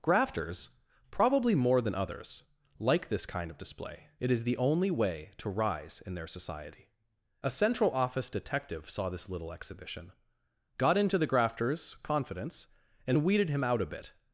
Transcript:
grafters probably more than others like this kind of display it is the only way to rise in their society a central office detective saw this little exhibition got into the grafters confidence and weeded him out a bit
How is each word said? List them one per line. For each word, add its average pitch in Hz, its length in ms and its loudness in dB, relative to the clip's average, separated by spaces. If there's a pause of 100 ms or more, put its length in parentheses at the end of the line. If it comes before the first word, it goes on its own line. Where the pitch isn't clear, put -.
grafters 151 680 0 (420)
probably 247 420 4
more 127 260 6
than 113 140 0
others - 520 -6 (340)
like 135 300 2
this - 180 -2
kind 85 240 -4
of - 80 -14
display - 500 -10 (100)
it 127 120 2
is 117 120 2
the 120 140 0
only 160 320 2
way 95 480 0
to - 120 -6
rise 92 520 -2
in 95 140 -6
their 82 100 -6
society 78 640 -10 (560)
a 135 80 0
central 220 400 4
office 127 380 0
detective - 600 -6
saw 95 200 -2
this 90 200 -6
little 82 240 -6
exhibition - 600 -12 (680)
got 151 180 4
into 196 220 2
the 160 80 4
grafters 123 680 0
confidence 135 720 -4 (380)
and 147 180 2
weeded 196 260 4
him 143 120 0
out 123 200 2
a 87 40 0
bit 78 260 -10 (220)